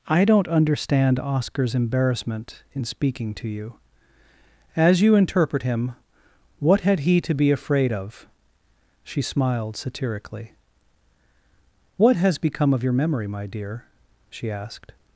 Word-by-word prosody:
"I 170 Hz, +5 st, +4 dB
don't 205 Hz, -4 st, +5 dB
understand 145 Hz, -5 st, +2 dB
Oscar's 135 Hz, -2 st, -3 dB
embarrassment 120 Hz, -2 st, -2 dB
in 135 Hz, -3 st, -5 dB
speaking 120 Hz, -3 st, -4 dB
to 110 Hz, -, -9 dB
you. 105 Hz, +1 st, -8 dB, 1.0 s
As 175 Hz, +3 st, +5 dB
you 215 Hz, +1 st, +7 dB
interpret 170 Hz, -8 st, +2 dB
him, 120 Hz, 0 st, -3 dB, 0.6 s
what 185 Hz, +7 st, +4 dB
had 195 Hz, -3 st, +2 dB
he 175 Hz, +4 st, +3 dB
to 165 Hz, -, -2 dB
be 145 Hz, 0 st, +3 dB
afraid 140 Hz, -2 st, +1 dB
of?" 100 Hz, 0 st, -8 dB, 0.8 s
She 140 Hz, -, -4 dB
smiled 120 Hz, -5 st, -2 dB
satirically. 115 Hz, -4 st, -7 dB, 1.4 s
"What 235 Hz, +5 st, +6 dB
has 185 Hz, -4 st, +2 dB
become 150 Hz, -3 st, +1 dB
of 130 Hz, -2 st, -2 dB
your 130 Hz, -1 st, 0 dB
memory, 130 Hz, -4 st, 0 dB
my 100 Hz, 0 st, -7 dB
dear?" 105 Hz, +3 st, -9 dB, 0.4 s
she 115 Hz, -, -8 dB
asked. 105 Hz, +1 st, -10 dB
130 Hz, 130 wpm, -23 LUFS, 115-155 Hz, 1.4 s, you